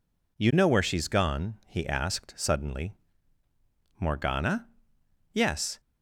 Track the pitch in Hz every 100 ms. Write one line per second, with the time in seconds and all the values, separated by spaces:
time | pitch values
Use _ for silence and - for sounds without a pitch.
0 | _ _ _ _ 107 156 190 113 90 87
1 | 76 101 87 69 95 110 _ 90 - 69
2 | 80 - - - - 71 71 67 87 -
3 | _ _ _ _ _ _ _ _ _ _
4 | 82 73 69 67 92 226 - _ _ _
5 | _ _ _ 214 233 - - - _ _